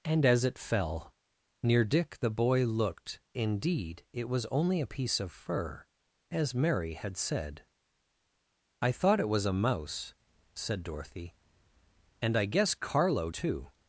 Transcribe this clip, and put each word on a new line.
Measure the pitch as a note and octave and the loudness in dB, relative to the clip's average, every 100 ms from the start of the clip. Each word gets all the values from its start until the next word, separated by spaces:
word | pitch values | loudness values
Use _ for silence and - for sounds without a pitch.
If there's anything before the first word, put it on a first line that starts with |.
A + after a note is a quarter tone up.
And | D#3 D#3+ | 0 4
as | C3+ B2 | 6 4
it | B2+ - | 2 -4
fell | - A2 E2 E2 - _ _ _ _ _ | -2 0 0 -4 -8 _ _ _ _ _
near | A#2+ A#2+ | 4 4
Dick | A2 D#3+ E3 - | 4 2 0 -2
the | A#2 | -2
boy | A2 A#2+ C3 | 2 2 4
looked | B2 A2 G#2 - - - _ | 2 2 0 -2 -14 -16 _
indeed, | B2+ G#2+ G#2 D#3+ D#3+ E2 D#2+ _ | -4 0 0 0 -2 -4 -8 _
it | A#2+ A#2+ | -8 -2
was | B2+ A2+ | -2 0
only | C3+ F3 F3+ | 0 0 0
a | C3+ | -2
piece | - B2 - | -4 -2 -2
of | F#2+ | -4
fur, | - - F3 E2+ - - _ _ _ _ | -8 -4 -4 -4 -8 -18 _ _ _ _
as | E3 C#3+ | -4 -2
Mary | B2 D#3 A2+ E2 | 0 0 0 -2
had | E2 G2+ F#2+ | -4 -6 -6
said. | - C#3 D2+ D2 _ _ _ _ _ _ _ _ _ _ _ _ | -4 -4 -4 -10 _ _ _ _ _ _ _ _ _ _ _ _
"I | B2 | -2
thought | - F#3 G#3 | 2 2 2
it | A2 | 2
was | G#2+ G2 | 2 2
a | |
mouse," | F#2+ A2+ F#2+ D2+ - - _ _ _ _ - | 2 2 0 -4 -10 -12 _ _ _ _ -12
said | - G2+ | -6 -6
Dorothy. | E2+ D2+ D#2+ - F2 _ _ _ _ _ _ _ _ _ | -4 -8 -8 -10 -12 _ _ _ _ _ _ _ _ _
"And | A2+ A2+ | 0 2
I | G2+ | 2
guess | D#3+ G3+ | 2 0
Carlo | - - - F3+ A#2 E2 | -2 0 2 2 2 -2
too." | - E3+ D2+ C2 _ | -2 -4 -4 -8 _